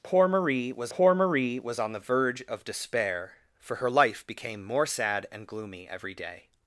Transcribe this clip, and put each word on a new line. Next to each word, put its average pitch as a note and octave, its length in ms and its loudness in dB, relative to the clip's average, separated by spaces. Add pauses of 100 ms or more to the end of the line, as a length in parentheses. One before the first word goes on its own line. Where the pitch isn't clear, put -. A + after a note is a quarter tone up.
Poor F#3 240 4
Marie C#3+ 440 0
was A#2 200 -6
poor F#3 240 6
Marie C#3 440 2
was A#2 200 -6
on A2 140 -2
the G#2+ 80 -6
verge B2+ 440 0
of A#2 200 -10
despair, F#2+ 720 -4 (240)
for - 160 -8
her B2 140 -2
life B2 360 2
became G#2+ 380 -10
more B2+ 220 0
sad G#2 460 -2
and G#2+ 160 -14
gloomy G2 400 -10
every F#2+ 260 -10
day. F2 340 -12 (180)